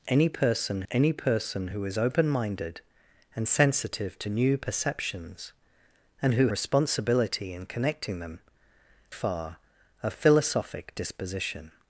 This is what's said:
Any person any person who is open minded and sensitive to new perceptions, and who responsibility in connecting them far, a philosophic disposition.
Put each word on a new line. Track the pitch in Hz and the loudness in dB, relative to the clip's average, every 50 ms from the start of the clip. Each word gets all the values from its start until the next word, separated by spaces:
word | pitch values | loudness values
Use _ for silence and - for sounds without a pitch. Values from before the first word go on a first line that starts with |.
| _ | _
Any | - 127 139 160 165 | 2 4 4 4 4
person | - - 143 120 113 - - - 101 98 95 - | 2 2 2 2 2 0 -2 -4 -4 -4 -4 0
any | - 120 143 156 156 | 2 4 4 4 2
person | - - 139 117 110 - - - 98 92 90 | 0 0 0 0 0 0 -4 -6 -4 -4 -4
who | 92 104 98 | -4 -4 -4
is | 98 95 | -2 0
open | 107 113 127 - 170 160 151 | 0 0 2 2 2 2 4
minded | 143 127 113 104 98 - 85 85 85 - _ _ _ _ _ _ _ _ _ _ _ | 2 0 0 -2 -4 -4 -6 -8 -8 -12 _ _ _ _ _ _ _ _ _ _ _
and | 113 113 | -4 -2
sensitive | - - - 147 139 135 - - 104 - - 104 92 - _ | 0 4 4 4 4 4 0 -4 -6 -4 -4 -4 -6 -6 _
to | - 104 | -6 -2
new | 104 113 123 131 139 | 0 2 4 2 2
perceptions, | 135 - 120 - - - 147 - - - - - 90 82 85 - - - - _ _ _ _ _ _ _ _ _ _ _ _ _ _ | 0 -2 -4 -4 -2 -2 -4 -4 -4 -6 -8 -8 -8 -12 -12 -14 -14 -16 -16 _ _ _ _ _ _ _ _ _ _ _ _ _ _
and | - 135 120 | 2 2 4
who | 120 131 113 | 4 4 4
responsibility | 104 - - - - 139 156 - - - 107 113 120 127 113 101 - - 101 92 | 2 -2 -2 2 2 2 2 2 -2 -2 0 2 2 2 2 0 -2 -6 -6 -8
in | 90 90 92 | -8 -10 -10
connecting | - - 120 123 147 151 - - - 98 87 | -8 -4 -2 -2 -2 -2 -4 -6 -6 -6 -6
them | 85 82 80 - _ _ _ _ _ _ _ _ _ _ _ _ _ _ | -6 -10 -10 -14 _ _ _ _ _ _ _ _ _ _ _ _ _ _
far, | - - - 104 90 85 80 80 82 - _ _ _ _ _ _ _ _ | -8 -4 -2 -2 -2 -2 -4 -8 -10 -14 _ _ _ _ _ _ _ _
a | - 110 | -6 -6
philosophic | - - - 156 151 151 143 - - 117 - - - 87 - - _ | -6 4 6 6 6 6 4 2 -2 -2 -4 -4 -12 -14 -14 -12 _
disposition. | - 90 - - - 98 90 92 95 - - - 80 80 80 _ _ _ | -8 -8 -8 -8 -8 -8 -6 -4 -6 -6 -6 -8 -10 -14 -16 _ _ _